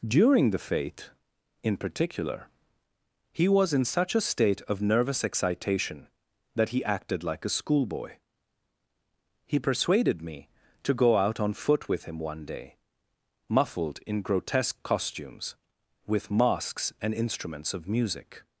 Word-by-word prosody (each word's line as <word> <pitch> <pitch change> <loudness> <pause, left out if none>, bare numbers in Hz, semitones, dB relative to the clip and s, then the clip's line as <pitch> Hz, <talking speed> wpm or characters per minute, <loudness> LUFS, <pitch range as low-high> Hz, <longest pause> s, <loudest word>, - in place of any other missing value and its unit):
During 205 - +7
the - - 0
fete, - - -5 0.5
in - - 0
particular, - - -3 0.8
he 170 +2 +2
was 195 -2 +5
in 135 -3 +3
such 180 - 0
a 225 - +5
state 100 - +2
of 105 -1 -4
nervous 120 +6 +2
excitation 95 -1 -1 0.5
that 110 -1 +2
he 125 +2 -1
acted 95 -4 -2
like 80 -2 -4
a - - -1
schoolboy. 140 -6 0 1.3
He 145 - +1
persuaded 135 - +2
me 80 -4 -11 0.3
to 140 - +1
go 120 -2 +6
out 100 +4 +1
on 105 -1 0
foot 150 +7 +1
with - - -2
him 80 -1 -8
one 80 -1 -7
day, - - -10 0.7
muffled 80 -4 0
in 105 -1 -2
grotesque 95 -1 0
costumes, - - -3 0.5
with 105 -1 -1
masks 120 +4 +2
and 110 +1 -1
instruments 90 -9 -3
of 90 -3 -8
music. 110 -3 -2
110 Hz, 135 wpm, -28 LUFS, 95-135 Hz, 1.3 s, During